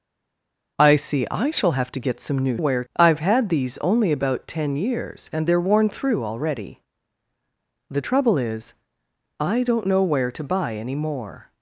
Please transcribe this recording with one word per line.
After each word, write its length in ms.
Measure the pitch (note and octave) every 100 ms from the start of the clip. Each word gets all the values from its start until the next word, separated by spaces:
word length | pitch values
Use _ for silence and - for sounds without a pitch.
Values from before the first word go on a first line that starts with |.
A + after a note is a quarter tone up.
| _ _ _ _ _ _ _ -
"I 180 | D3+ D3
see 300 | - C#3+ A#2
I 200 | D3+ C4+
shall 220 | - F#3+
have 180 | B2+ B2+
to 80 | C3
get 200 | B2 A#2
some 180 | - C#3
new 200 | C3 A#2+
where. 280 | D3+ B2+ B2
I've 260 | - E3+ D3+
had 280 | E3 B3 G#3+
these 300 | D#3+ B2+ -
only 340 | E3 A#3 G3+
about 340 | C#3 C3+ B2+ -
ten 300 | E3 D3 C#3
years 540 | A3 G#3 F#2+ - -
and 140 | D#3+ D#3+
they're 140 | F3
worn 280 | F3+ G#3+ G#3+
through 340 | - C4+ F#3+
already. 560 | A2 A2+ D#3 C3 G2 - _ _ _ _ _ _ _ _ _ _ _
The 140 | C#3+
trouble 340 | - C4+ B3+ D#3+
is, 380 | A#2+ A2 - _ _ _ _ _ _ _
I 220 | D#3 A#3+
don't 240 | B3 A#3 F#3+
know 160 | F#3+
where 280 | F#3+ C#3+ B2+
to 120 | -
buy 340 | C#3+ F#3+ C#3+ G#2+
any 180 | A#2
more." 540 | C#3+ D#3 C#3+ G#2 D2+ - _